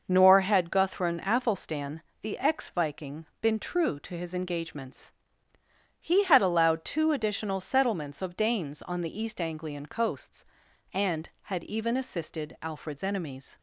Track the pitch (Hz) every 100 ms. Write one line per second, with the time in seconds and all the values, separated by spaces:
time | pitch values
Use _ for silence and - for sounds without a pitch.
0 | - 180 190 190 185 202 170 196 190 -
1 | 175 170 196 240 254 196 - 147 143 160
2 | _ _ 220 - 302 320 - - 160 -
3 | 139 147 160 _ 226 220 - 349 311 143
4 | - 170 175 180 180 170 165 147 131 -
5 | - _ _ _ _ _ _ _ _ _
6 | - 370 392 277 190 170 165 160 - 311
7 | 311 277 214 202 208 190 - 262 254 190
8 | 147 - 185 175 220 233 147 151 - 175
9 | 170 208 220 - 165 156 160 147 147 -
10 | 226 139 - - - _ _ _ _ 190
11 | 202 160 160 _ - 185 - 214 220 254
12 | 254 170 156 160 151 - 160 151 - 143
13 | 190 202 156 131 - -